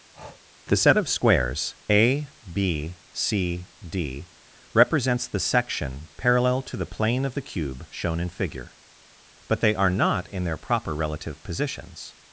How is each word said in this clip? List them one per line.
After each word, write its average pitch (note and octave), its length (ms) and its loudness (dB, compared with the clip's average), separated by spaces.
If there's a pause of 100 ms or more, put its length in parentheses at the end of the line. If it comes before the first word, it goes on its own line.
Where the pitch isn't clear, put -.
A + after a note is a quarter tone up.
(680)
The G2 80 6
set C#3 220 6
of G3+ 120 -2
squares, C2+ 680 0 (160)
A, B2+ 380 2 (200)
B, E2+ 460 -2 (160)
c, F2 560 -2 (180)
D, D#2 440 -4 (420)
represents B2 560 4
the G2+ 100 -4
section D2+ 760 -2
parallel B2 460 2
to - 160 -8
the F#2 80 0
plane B2 400 0
of C3 80 -4
the C#3 80 -2
cube C#2+ 480 -4
shown E2 280 -2
in F2 120 -2
figure, D2 440 -6 (760)
but A2 100 2
they G#2+ 160 4
are F#2 140 4
not A2 400 0
in F2+ 160 -2
their E2 100 0
proper F#2+ 400 -2
relative D#2 480 -4
positions. E2+ 720 -6 (160)